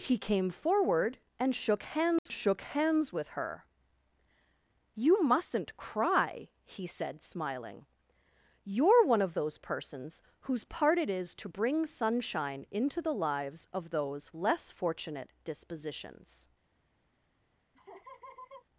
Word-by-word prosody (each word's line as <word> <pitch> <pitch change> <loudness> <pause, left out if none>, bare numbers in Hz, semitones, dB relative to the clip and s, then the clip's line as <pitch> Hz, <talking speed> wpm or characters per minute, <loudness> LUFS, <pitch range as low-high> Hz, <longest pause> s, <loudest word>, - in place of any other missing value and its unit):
He 255 -2 +2
came 195 -4 +1
forward 265 - +2 0.2
and 255 +1 +2
shook 210 -3 +1
hands 330 +2 +1
shook 195 -2 +1
hands 310 0 +1
with - - -4
her. - - -6 1.3
'You 330 - +5
mustn't 290 +4 +2
cry,' - - +1 0.2
he 185 -4 -9
said, 165 -3 -3
smiling. 135 -8 -3 0.8
'You're 340 - +7
one 225 - +5
of 180 -4 -1
those 150 0 -1
persons 145 +3 -6 0.2
whose 255 -4 -1
part 330 +1 +3
it 325 - 0
is 185 -3 -3
to 200 - -8
bring 235 - 0
sunshine 220 - -1
into 275 +11 -1
the 320 -2 -1
lives 145 - -2
of 175 -3 -5
those 145 -1 -4
less 210 - +1
fortunate 165 -5 -4
dispositions. 155 -1 -6
205 Hz, 115 wpm, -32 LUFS, -, 1.3 s, You're